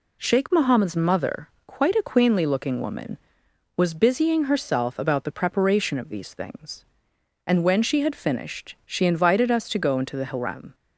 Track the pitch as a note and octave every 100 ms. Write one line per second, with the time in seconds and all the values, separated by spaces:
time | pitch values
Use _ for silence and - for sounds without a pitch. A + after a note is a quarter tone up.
0 | _ _ - A#3+ C4+ F4 C4 A#3+ F#3+ E3+
1 | E3 F#3 C#3+ - D3+ _ - - D4 A4
2 | - B3 A#3+ G3+ D#3 C3+ C3+ B2 G#2 G2
3 | - G#2 _ _ _ _ _ - F3+ D#3+
4 | A#3 B3+ D#4+ D#4+ C4+ C#4 - C3 B2 -
5 | D#3 C#3 - - F3+ - F#3+ G#3 - C3+
6 | D#3 G#2 F2+ - G#2 - D3+ - _ _
7 | _ _ _ _ - F3+ E3+ G3 A#3 D4
8 | D4 C#4+ D#3 A#2+ D#3+ - - - _ -
9 | F3+ E3 F3 G3+ A#3+ A#3 - G3+ D3+ C3
10 | C3 C3+ C3 B2+ A#2 - - - _